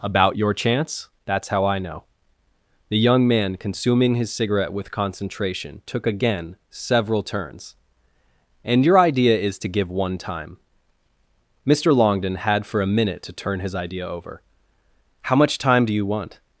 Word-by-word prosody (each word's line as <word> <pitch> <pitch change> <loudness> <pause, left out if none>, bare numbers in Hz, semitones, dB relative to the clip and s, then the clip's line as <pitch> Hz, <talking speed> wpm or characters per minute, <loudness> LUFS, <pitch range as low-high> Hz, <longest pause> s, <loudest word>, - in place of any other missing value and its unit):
"About 95 -1 +3
YOUR 105 -1 0
chance? 145 +6 -1 0.2
That's 100 0 -3
how 100 -2 +1
I 100 0 +1
know." 85 -5 -9 0.8
The 105 - +1
young 120 +2 +5
man, 105 -6 +2
consuming 120 +6 +1
his 120 -3 -3
cigarette 105 -4 -1
with 100 -1 -7
concentration, 100 -1 -5
took - - -5
again 100 -5 -2 0.2
several 110 -3 0
turns. 90 -9 -9 0.9
"And 120 +3 +3
your 175 +6 +6
idea 130 -11 +5
IS 100 -2 -3
to - - -5
give 95 -1 -2
one 95 0 -3
time?" - - -10 1.1
Mister 150 +2 +4
Longdon 100 -6 +2
had 105 +2 0
for 105 0 -2
a 95 - -1
minute 105 -2 0
to - - -12
turn 100 -1 -5
his 95 0 -6
idea 90 0 -6
over. 85 -1 -11 0.8
"How 130 - +2
much 150 +1 +4
time 125 -2 +4
do 110 - -2
you 105 -1 -1
want?" 105 -3 -5
105 Hz, 160 wpm, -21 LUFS, 95-120 Hz, 1.1 s, your